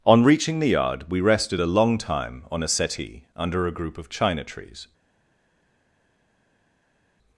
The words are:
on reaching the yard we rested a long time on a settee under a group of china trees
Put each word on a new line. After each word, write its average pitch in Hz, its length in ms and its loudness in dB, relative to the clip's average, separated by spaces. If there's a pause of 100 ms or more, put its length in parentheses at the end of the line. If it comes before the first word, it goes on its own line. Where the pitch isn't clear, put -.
on 113 200 8
reaching 156 360 4
the 151 100 0
yard 69 420 -2
we 92 100 0
rested 101 400 0
a 87 60 0
long 110 320 2
time 64 520 -6
on 82 140 -4
a 78 60 -4
settee 67 540 -6 (120)
under 87 320 -2
a 85 40 -4
group 80 260 -8
of 82 100 -16
china 87 380 -2
trees - 420 -18 (2500)